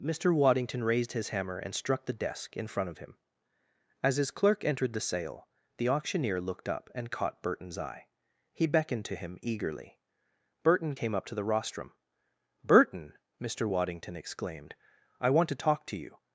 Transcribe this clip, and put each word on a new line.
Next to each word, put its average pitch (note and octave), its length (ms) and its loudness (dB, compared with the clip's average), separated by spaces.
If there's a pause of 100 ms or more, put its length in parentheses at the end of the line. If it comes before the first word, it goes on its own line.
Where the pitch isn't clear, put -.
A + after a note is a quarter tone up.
Mister D#3+ 300 0
Waddington B2+ 500 4
raised A#2 280 2
his A2+ 180 -4
hammer F#2 300 -4
and G2 160 -8
struck - 300 -2
the A#2 140 -6
desk - 380 -6
in A2 80 -4
front F#2+ 240 -4
of E2 80 -10
him. - 200 -16 (840)
As C3+ 160 2
his C#3+ 140 0
clerk - 340 2
entered B2+ 280 2
the A2 60 -2
sale, E2 480 -4 (300)
the A#2+ 120 2
auctioneer B2+ 520 0
looked F#2 260 -4
up - 280 -4
and A#2 160 -6
caught - 320 -4
Burton's F2+ 340 -4
eye. C#2+ 300 -8 (440)
He - 140 0
beckoned D3 400 0
to G2 100 -4
him F2 280 -10
eagerly. F#2+ 560 -4 (640)
Burton D#3+ 320 2
came A2+ 200 -2
up F#2+ 120 -2
to - 100 -10
the G#2 80 -2
rostrum. G#2+ 480 -2 (720)
"Burton," G2 500 6 (260)
Mister A#2+ 280 -2
Waddington F2+ 520 0
exclaimed, D#2 560 -10 (440)
"I B2+ 120 2
want D#3 180 4
to C#3 80 -2
talk D3+ 300 0
to G#2+ 100 -6
you! D2 220 -10 (160)